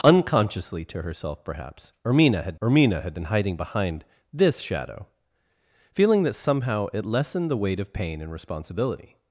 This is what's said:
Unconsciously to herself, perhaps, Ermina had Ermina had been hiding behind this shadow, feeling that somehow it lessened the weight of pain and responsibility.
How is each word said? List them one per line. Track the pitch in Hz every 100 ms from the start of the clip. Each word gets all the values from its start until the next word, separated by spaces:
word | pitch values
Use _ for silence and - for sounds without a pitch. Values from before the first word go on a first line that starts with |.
Unconsciously | 139 180 175 135 104 95 - 85
to | 80 90
herself, | 82 80 80 73
perhaps, | - 80 67 - - _
Ermina | 113 135 151 95
had | 95 78
Ermina | 113 143 135 80
had | 76
been | 80
hiding | 82 107 98 82
behind | 87 110 92 80 _ _ _
this | 143 185 -
shadow, | - 80 62 - 98 _ _ _ _ _ _ _ _
feeling | - 208 208
that | 160
somehow | 104 - 139 127 107 101
it | 101
lessened | 110 117 147 180 170
the | 123
weight | 98 95
of | 98
pain | - 87 78
and | 78
responsibility. | 80 - 80 78 85 127 80 - _ _